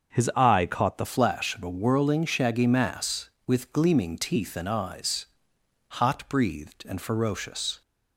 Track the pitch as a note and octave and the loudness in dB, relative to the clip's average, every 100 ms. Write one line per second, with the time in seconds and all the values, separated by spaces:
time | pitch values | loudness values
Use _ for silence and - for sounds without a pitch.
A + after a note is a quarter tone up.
0 | _ - B2 - B2+ G2 F2 - G2 - | _ 0 0 4 6 6 2 0 0 0
1 | G2+ - A2+ - - - F#2 F2+ A2+ C3+ | -4 2 2 2 -6 -6 -8 -2 2 2
2 | C#3+ D3+ E3 - B2 A2+ B2 B2+ A#2 - | 2 0 -2 0 0 2 4 4 2 -2
3 | - - - _ - B2+ - C#3+ E3+ D3+ | -6 -6 -10 _ -2 -2 0 0 4 2
4 | E2+ E2+ - C3+ E2+ F2+ F2+ A2 F#2+ - | 0 -6 -2 -2 -2 -6 -4 -4 -4 -6
5 | - - - _ _ _ _ _ _ - | -6 -6 -8 _ _ _ _ _ _ 0
6 | A#2+ C#3+ - C#3 G#2+ D2+ D2 _ - F#2+ | 0 0 -2 0 0 -2 -14 _ -10 -10
7 | - A2+ A2+ F#2+ - - - - _ _ | -4 -2 0 -2 -8 -8 -8 -8 _ _
8 | _ | _